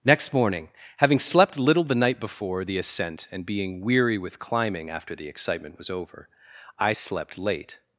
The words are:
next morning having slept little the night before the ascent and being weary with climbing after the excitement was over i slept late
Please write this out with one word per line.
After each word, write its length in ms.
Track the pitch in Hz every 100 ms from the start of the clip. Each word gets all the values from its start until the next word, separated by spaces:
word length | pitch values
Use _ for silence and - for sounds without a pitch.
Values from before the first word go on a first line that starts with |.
next 300 | 131 151 -
morning 360 | 139 113 87 80 _ - -
having 220 | 139 143
slept 400 | - 170 196 147
little 240 | 131 170
the 100 | 156
night 260 | 120 123 123
before 460 | 107 - 98 92
the 140 | 92 92
ascent 480 | - - 87 80 -
and 140 | 95
being 360 | 90 101 95 92
weary 360 | 101 127 120 104
with 220 | 90 -
climbing 500 | - 117 113 90 80
after 260 | 80 -
the 120 | 78 76
excitement 500 | - - 85 76 78
was 140 | -
over 360 | 92 85 - - _ - - - -
i 140 | 107
slept 460 | 110 - 90 76 -
late 420 | 101 82 - - _